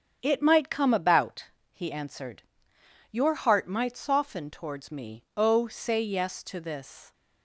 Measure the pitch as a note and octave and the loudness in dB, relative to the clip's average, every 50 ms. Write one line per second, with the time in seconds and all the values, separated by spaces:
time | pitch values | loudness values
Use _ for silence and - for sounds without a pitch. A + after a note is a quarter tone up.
0 | _ _ _ _ - C#4 D#4 - D4 D4+ E4 D#4+ C#4 - - - C#4+ B3+ A#3+ F#3+ | _ _ _ _ -2 -2 0 2 4 6 6 6 4 2 -2 0 2 4 4 4
1 | D#3+ F3 E3+ D3+ B2 G#2 _ - - - _ _ _ _ _ _ F3+ D#3+ C#3+ D3+ | 4 6 6 6 4 2 _ -16 -20 -20 _ _ _ _ _ _ -6 -6 -4 -6
2 | D3 C#3 - - C#3 B2 G#2 - _ _ _ _ _ _ _ _ _ _ _ _ | -8 -8 -10 -10 -10 -10 -10 -14 _ _ _ _ _ _ _ _ _ _ _ _
3 | _ _ - A3+ C4+ D#4 D#4 - - B3+ G#3 F#3+ - F3 F#3+ A3 B3 B3 - - | _ _ -2 0 0 0 0 2 2 4 4 4 2 -2 -4 -2 -2 -4 -6 -8
4 | - - C#4 C#4+ C#4 - - F#3 F3 D#3 - - - D3+ C#3+ C#3+ - - D3+ C#3+ | -2 0 2 2 0 -2 -8 -10 -8 -8 -10 -10 -8 -8 -8 -8 -10 -10 -10 -10
5 | B2 G#2+ A2 A#2 _ _ _ G#3 G#3+ A3 A3+ A#3 A#3 A3 - - - - A3+ A3 | -10 -10 -12 -14 _ _ _ 0 2 4 4 2 0 -2 -10 -8 -4 -2 -2 -2
6 | A3+ G#3 G3 F#3 F3+ F#3+ - - - - - F3+ D#3+ E3 D3+ C#3 B2+ - - - | 0 -2 -2 -2 -2 -4 -6 -12 -14 -10 -10 -8 -6 -6 -8 -8 -10 -14 -20 -20
7 | - - _ _ _ _ _ _ | -20 -20 _ _ _ _ _ _